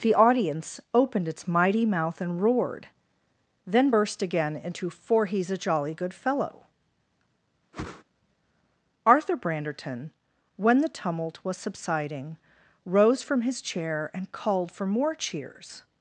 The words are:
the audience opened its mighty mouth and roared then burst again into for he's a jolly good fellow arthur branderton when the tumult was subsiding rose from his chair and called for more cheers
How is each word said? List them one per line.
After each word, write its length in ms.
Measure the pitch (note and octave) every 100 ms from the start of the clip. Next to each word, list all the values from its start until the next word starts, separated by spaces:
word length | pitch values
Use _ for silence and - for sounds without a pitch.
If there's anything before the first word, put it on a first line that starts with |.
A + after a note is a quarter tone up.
the 140 | A3+
audience 640 | G3+ A3+ B3+ F3 D#3 - - _
opened 320 | A#3+ C4+ G#3+ D#3+
its 200 | D#3+ -
mighty 380 | E3+ F#3 A3
mouth 360 | A3+ F3+ D#3+ E3
and 200 | F3 F3
roared 460 | G#3 B3 D3+ - - _ _ _ _ _ _ _ -
then 240 | G#3+ C4+
burst 340 | A3 G#3 -
again 320 | F3+ E3+ D3+
into 360 | D3+ F3+ - F3+
for 340 | - - A3+
he's 260 | G3+ G3 F3
a 60 | F#3+
jolly 360 | G3 D#3+ C#3+
good 220 | D#3+ F3+
fellow 520 | - B3+ C#4 F#3+ - _ _ _ _ _ _ _ _ _ _ _ - - - _ _ _ _ _ _ _ _ _ _ -
arthur 300 | C#4 - D#4
branderton 760 | F3 D#3 D3+ C#3+ C#3 B2 D#3 _ _ _ _ -
when 240 | G#3+ B3+
the 80 | D#4+
tumult 500 | - F#3 E3 E3 -
was 140 | F#3+ F#3
subsiding 800 | G#3 - - D#3+ D3 D3 D3 D#3+ _ _ _ _
rose 380 | - F#3+ G#3+ C4
from 200 | - C4+
his 200 | A#3 B3+
chair 480 | - F#3 D#3+ D#3 D#3 F#3
and 160 | F#3+
called 400 | - A3 F#3+ F3
for 140 | - G3
more 280 | G#3+ D4+
cheers 720 | D#4 - D#3+ B2 - - - _ _